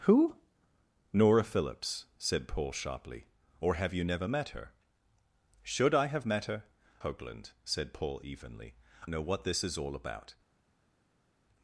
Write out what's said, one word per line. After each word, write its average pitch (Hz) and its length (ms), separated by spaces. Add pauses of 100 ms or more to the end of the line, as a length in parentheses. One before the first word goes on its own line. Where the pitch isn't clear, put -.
"Who?" 294 320 (760)
"Nora 107 300
Phillips," - 600 (120)
said 71 300
Paul 71 240
sharply. 64 560 (320)
"Or 87 160
have 90 180
you 90 100
never 87 240
met 139 220
her?" - 220 (920)
"Should 143 320
I 139 140
have 139 180
met 107 220
her?" 107 180 (340)
"Hoagland," 60 540 (120)
said 73 300
Paul 71 320
evenly, 58 500 (340)
"know 80 120
what 90 220
this 90 200
is 87 160
all 71 160
about. 55 400 (1300)